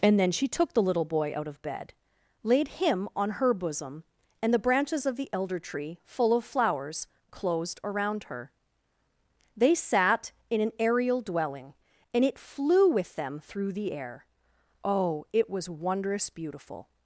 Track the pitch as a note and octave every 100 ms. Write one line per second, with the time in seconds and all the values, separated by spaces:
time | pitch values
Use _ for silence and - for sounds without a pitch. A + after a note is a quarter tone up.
0 | G#3 G#3 F#3 F3 C4+ - F4 - F#3+ E3+
1 | D#3+ D#3+ D3 D3 D3+ C#3+ D3+ - - _
2 | _ _ _ _ A3 C4 D4+ - F4+ F#3
3 | G#3 - G3+ G3 B3+ G3+ F3 D3 C#3 D3+
4 | - _ _ _ A3+ A#3 B3+ B3+ C#4+ D4+
5 | C4+ B3 C#4 F#3+ F#3+ F3+ - D3+ D3 F3
6 | _ - A#3 A#3 - C#4 A3 C#3+ C#3 E3
7 | - _ _ - F#3+ E3 F3 - G#3 G3+
8 | G#3 G#3+ - B2 B2+ _ _ _ _ _
9 | _ _ _ _ _ - B3+ E4+ - G#3
10 | F#3 A3+ - _ _ A3 A3 - A3+ A#3+
11 | B3 B3 G#3 E3 D#3 C#3 C3+ - _ _
12 | _ A#3+ C4 - - - C#4+ F4+ G4 A#3
13 | F3 - C#3 D3 - G3+ G3 F#3+ G3+ D3
14 | B2 A#2+ _ _ _ _ _ _ G3 G3
15 | F3+ D3+ - A3 A3 F#3+ F3+ D#3 F3 F#3+
16 | G3 G3+ - - D#3+ C#3+ - F2 - _